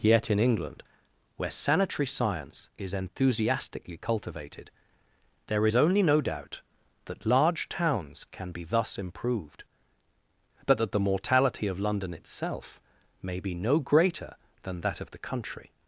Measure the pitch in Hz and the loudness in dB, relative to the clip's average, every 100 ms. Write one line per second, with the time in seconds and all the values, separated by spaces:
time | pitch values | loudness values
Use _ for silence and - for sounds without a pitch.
0 | 107 110 - 104 123 107 76 - - _ | 6 4 4 2 2 0 -2 -10 -20 _
1 | _ _ _ - 90 - - 160 196 - | _ _ _ -6 -2 0 2 2 0 -2
2 | 139 - 113 87 71 - - - 95 95 | -2 0 0 -2 -4 -4 -4 -6 -4 -4
3 | 92 - 135 110 110 135 - - - 82 | -6 2 2 4 0 0 -4 -8 -10 -8
4 | - 113 - 78 73 - - _ _ _ | -2 -2 -4 -10 -12 -14 -18 _ _ _
5 | _ _ _ _ - 107 107 113 160 196 | _ _ _ _ -2 2 4 4 4 4
6 | 175 151 113 76 73 - _ _ _ _ | 4 4 2 -6 -8 -16 _ _ _ _
7 | - - 110 127 156 170 - - 170 117 | -12 -4 2 4 4 0 -8 -2 0 0
8 | 76 71 - - 90 85 85 113 120 - | -2 -10 -10 -8 -8 -6 0 0 0 -4
9 | 92 - 123 120 78 - - _ _ _ | -6 -4 -2 -2 -6 -16 -20 _ _ _
10 | _ _ _ _ _ _ - 123 113 101 | _ _ _ _ _ _ 0 2 2 2
11 | 101 95 - 131 135 - 101 92 104 104 | 2 0 2 4 4 0 -4 -2 -2 -2
12 | 90 85 - - 175 - - - _ _ | -4 -6 -4 -2 -2 -6 -10 -20 _ _
13 | _ _ 92 90 98 87 104 156 135 151 | _ _ -6 -4 -4 -2 2 2 4 4
14 | 185 - 87 - _ _ - 90 98 - | 4 -2 -12 -14 _ _ -8 -2 -4 -4
15 | - - - 127 - - - _ | -10 -12 -8 -6 -6 -12 -16 _